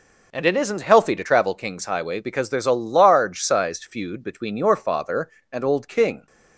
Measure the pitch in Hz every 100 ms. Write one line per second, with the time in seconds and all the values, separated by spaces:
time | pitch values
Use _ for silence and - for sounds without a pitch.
0 | _ _ _ 131 151 220 240 196 139 220
1 | - 101 92 127 98 92 113 90 107 90
2 | 82 98 120 135 120 131 120 123 113 139
3 | 196 156 107 87 - 117 87 85 - 117
4 | 92 110 107 - 110 107 196 208 - 78
5 | 76 104 165 _ _ 127 131 143 - -
6 | 208 98 _ _ _